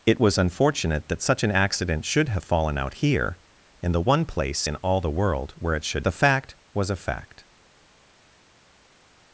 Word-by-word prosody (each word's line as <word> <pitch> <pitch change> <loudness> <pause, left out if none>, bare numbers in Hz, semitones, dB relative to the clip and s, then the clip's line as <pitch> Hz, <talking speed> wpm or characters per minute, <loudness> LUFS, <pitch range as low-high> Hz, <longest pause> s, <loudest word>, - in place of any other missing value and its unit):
It 110 - +5
was 105 -5 +4
unfortunate 90 - +1
that - - -3
such - - +2
an 105 - +3
accident 95 -5 +1
should 150 -1 +2
have 95 -7 -3
fallen 80 -4 0
out 65 -1 -4
here, 145 -2 0 0.5
in 90 - 0
the 85 0 +1
one 145 - +3
place 70 - -2
in 75 -1 -2
all 95 +2 0
the 85 -4 -2
world 95 +3 -2
where 80 -1 -1
it 75 +1 -4
should - - -3
the - - +1
fact 135 -1 +2 0.2
was 100 -1 -1
a 100 - -1
fact. - - -9
95 Hz, 180 wpm, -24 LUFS, 80-110 Hz, 0.5 s, It